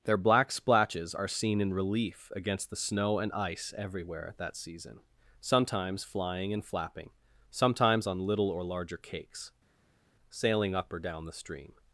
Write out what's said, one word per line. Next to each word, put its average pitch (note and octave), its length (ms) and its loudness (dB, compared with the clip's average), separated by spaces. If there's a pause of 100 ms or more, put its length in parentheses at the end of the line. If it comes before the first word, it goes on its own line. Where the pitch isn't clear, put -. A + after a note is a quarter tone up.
Their G#2+ 120 4
black A2 320 6
splatches G#2+ 640 2
are G2 140 -4
seen G#2+ 320 0
in G2 140 2
relief F#2+ 600 -2
against G2 360 -4
the - 80 -10
snow G#2 420 0
and G#2+ 140 -2
ice F#2 440 -6
everywhere F2+ 500 -6
at - 100 -14
that E2+ 180 -8
season E2 440 -14 (420)
sometimes G2 640 2
flying F#2 480 -2
and G#2 140 -4
flapping - 440 -6 (400)
sometimes A2+ 560 4
on F#2 140 -2
little G2 300 2
or F2+ 120 -2
larger F2+ 360 -6
cakes, - 540 -12 (760)
sailing G#2+ 460 2
up F2+ 180 -2
or F2 60 -6
down E2 260 -6
the E2 80 -8
stream. - 420 -12 (180)